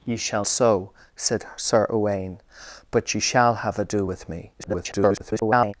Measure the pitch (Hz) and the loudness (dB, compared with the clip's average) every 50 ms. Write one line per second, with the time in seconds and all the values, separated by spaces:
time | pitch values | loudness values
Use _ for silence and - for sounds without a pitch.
0 | _ 127 117 107 - - - 107 101 - - - 127 117 107 92 95 101 _ - | _ -4 -6 -4 -4 -2 -2 -2 -2 -2 0 4 4 4 4 4 0 -6 _ -20
1 | - _ _ - - - 123 101 - - - - - - - 110 104 - 117 110 | -20 _ _ -6 -2 -2 -2 -2 -4 -8 -14 -10 -4 2 2 2 2 2 0 0
2 | 104 104 101 95 95 92 90 - _ _ - - - - - - - _ - 117 | 0 0 -2 -4 -6 -8 -10 -14 _ _ -20 -20 -20 -20 -20 -20 -16 _ 0 0
3 | - - - 110 - - - 127 120 120 113 110 - 107 98 107 101 - - 104 | 0 0 -4 -2 -2 2 4 4 4 4 2 0 -4 -4 -2 -2 -2 0 0 0
4 | 98 92 92 - - - 82 85 - - _ _ - 90 90 87 - - - 98 | 0 -2 -4 -8 -10 -12 -12 -12 -12 -16 _ _ -8 -6 -6 -6 -6 -4 0 2
5 | 98 101 95 - - - - 107 110 107 117 123 120 104 104 _ | 4 4 4 2 -2 -6 -4 -2 0 2 4 4 2 2 0 _